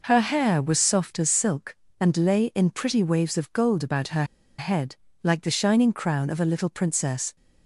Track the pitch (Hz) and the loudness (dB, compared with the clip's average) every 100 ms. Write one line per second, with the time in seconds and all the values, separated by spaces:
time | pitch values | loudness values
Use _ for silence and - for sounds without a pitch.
0 | - 240 214 302 254 160 139 160 - 196 | 4 2 4 0 2 2 2 0 2 0
1 | 170 - 160 - 226 147 - - _ _ | -2 -4 -2 0 0 -2 -6 -20 _ _
2 | 180 165 170 202 226 - 180 - 254 247 | 0 2 2 2 0 2 0 0 -2 0
3 | 170 165 165 - 151 - 233 190 143 139 | 2 0 0 -4 -4 -2 0 0 -2 -4
4 | 135 156 147 _ _ - 139 185 131 - | -2 -4 -4 _ _ -12 -4 -2 -4 -10
5 | - _ 170 165 165 - 202 220 240 - | -20 _ -2 0 -2 -2 2 4 2 0
6 | 175 143 139 160 165 165 175 - 175 - | -2 -2 -2 -2 -2 -2 -4 -2 -2 -2
7 | 180 131 - - _ _ | -2 -4 -8 -12 _ _